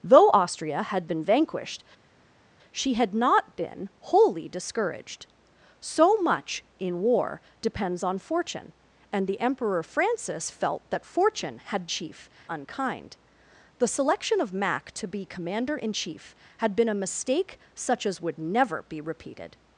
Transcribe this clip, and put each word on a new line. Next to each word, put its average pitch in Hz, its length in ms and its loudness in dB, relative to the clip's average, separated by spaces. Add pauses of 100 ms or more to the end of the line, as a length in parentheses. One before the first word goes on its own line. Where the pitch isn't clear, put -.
Though 294 280 10
Austria 175 500 0
had 185 260 -4
been 160 160 -2
vanquished, - 600 0 (880)
she 269 220 -2
had 208 200 0
not 262 420 2
been, - 340 -8 (100)
wholly 208 480 4
discouraged. - 760 -6 (520)
So 359 380 6
much, 320 480 -2 (140)
in 180 220 -4
war, 208 420 0 (180)
depends 190 420 -2
on 190 160 -2
fortune, - 540 -6 (400)
and 190 160 0
the 196 120 -4
Emperor 220 420 0
Francis 302 680 -2
felt - 400 -4
that 185 140 -4
fortune 196 600 -2
had 185 220 -4
chief - 420 -10 (200)
unkind. 156 680 -8 (640)
The 247 80 2
selection 349 540 0
of 208 120 -2
Mack 185 400 -2
to - 140 -8
be 196 180 -8
Commander 214 520 -4
in 220 160 -4
chief - 420 -10 (220)
had 220 180 0
been 226 140 4
a 214 60 0
mistake 254 640 -2 (160)
such - 300 -2
as 185 160 -2
would 165 160 -4
never 165 460 0
be - 180 -12
repeated. 135 560 -12 (200)